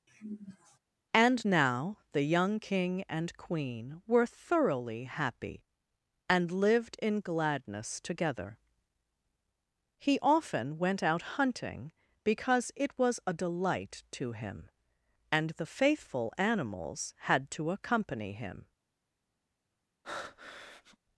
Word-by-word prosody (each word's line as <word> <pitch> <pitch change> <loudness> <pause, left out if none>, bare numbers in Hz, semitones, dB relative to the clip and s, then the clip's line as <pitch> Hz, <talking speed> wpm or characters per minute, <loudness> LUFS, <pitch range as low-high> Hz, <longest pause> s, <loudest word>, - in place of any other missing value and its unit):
And 230 0 +7
now 165 0 +3
the 145 - +2
young 175 +8 +3
King 185 -2 -1
and 160 +3 -4
Queen 140 -1 -6
were 240 +1 +6
thoroughly 130 - 0
happy, 130 - -5 0.6
and 180 -1 +4
lived 210 +5 +3
in 210 -1 0
gladness 145 - -3
together. 150 - -4 1.4
He 280 -2 +3
often 275 - +2
went 190 +2 0
out 165 0 0
hunting 235 - -2 0.3
because 245 +3 +2
it 280 -1 -3
was 245 -2 +2
a 185 - -1
delight 175 - -3
to 130 -5 -5
him, 105 -7 -10 0.6
and 155 +1 +3
the 165 +1 -7
faithful 155 - +1
animals 185 - -2
had 135 - +2
to 160 0 -3
accompany 190 - -2
him. 100 - -11
175 Hz, 100 wpm, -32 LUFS, 140-215 Hz, 1.4 s, And